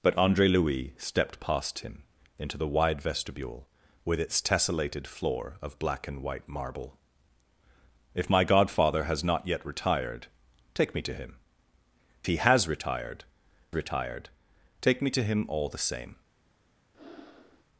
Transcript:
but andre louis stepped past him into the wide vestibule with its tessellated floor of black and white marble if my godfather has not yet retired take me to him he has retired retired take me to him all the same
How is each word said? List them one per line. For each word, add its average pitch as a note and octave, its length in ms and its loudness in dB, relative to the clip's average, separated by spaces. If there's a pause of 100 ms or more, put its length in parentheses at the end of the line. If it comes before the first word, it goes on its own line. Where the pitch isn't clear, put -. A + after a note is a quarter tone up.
but F2+ 140 4
andre F#2+ 300 6
louis D2 500 2
stepped - 440 -2
past - 400 -4
him - 240 -14 (340)
into D2 200 -6
the D#2 100 -2
wide D2+ 340 2
vestibule C2+ 640 -6 (400)
with E2 140 2
its - 200 -2
tessellated D#2+ 680 0
floor C2 560 -4
of C#2 180 -10
black C#2+ 280 -4
and C#2 140 -8
white C2+ 260 -8
marble C2 480 -8 (1160)
if - 160 -4
my F#2 140 6
godfather E2 600 4
has D2+ 200 -2
not E2+ 220 0
yet E2 200 -4
retired C2+ 640 -2 (460)
take - 200 0
me - 80 -2
to - 120 -6
him B1 260 -12 (880)
he E2+ 100 2
has A#2+ 300 4
retired B1+ 580 -6 (480)
retired C2 560 -4 (500)
take B2+ 220 2
me C#3 80 0
to B2+ 140 0
him G#2+ 260 2
all D2 180 0
the - 100 -8
same - 400 -6 (1600)